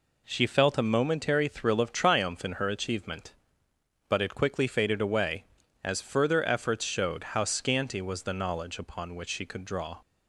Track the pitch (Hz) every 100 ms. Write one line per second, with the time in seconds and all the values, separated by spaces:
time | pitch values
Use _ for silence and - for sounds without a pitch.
0 | _ _ - - 127 - 143 139 113 113
1 | 135 160 147 147 147 - 120 110 117 -
2 | 180 156 92 87 95 90 98 104 - 110
3 | 90 80 - _ _ _ _ _ _ _
4 | _ 101 98 - 143 - 131 - 107 104
5 | 104 107 90 82 _ _ _ _ - 95
6 | - 135 151 160 - 120 - 113 - -
7 | 92 80 - 113 101 - - 131 131 98
8 | 92 92 - 95 92 82 87 - 85 -
9 | 87 87 87 - 92 - 92 92 80 82
10 | _ _